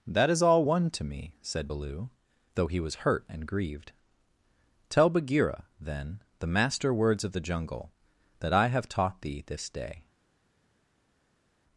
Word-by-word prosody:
"That - - +4
is 170 0 +3
all 165 -2 +7
one 165 +3 +2
to - - -5
me," 70 -3 -9
said 80 -3 -5
Baloo, 75 - -8 0.4
though 90 -3 +1
he 90 +1 -2
was 80 -3 -6
hurt - - +3
and 80 -1 -10
grieved. 80 -7 -5 1.0
"Tell 155 +3 +7
Bagheera, 150 -4 +1 0.2
then, 75 +6 -9 0.2
the - - -4
Master 125 +8 +2
Words 110 -2 +3
of 105 - -4
the 90 - -3
Jungle 80 -6 -6 0.5
that - - -2
I 120 - +7
have 125 -2 -1
taught 95 -3 -1
thee 75 -1 -8
this - - -7
day." - - -10
95 Hz, 155 wpm, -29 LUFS, -, 1.0 s, all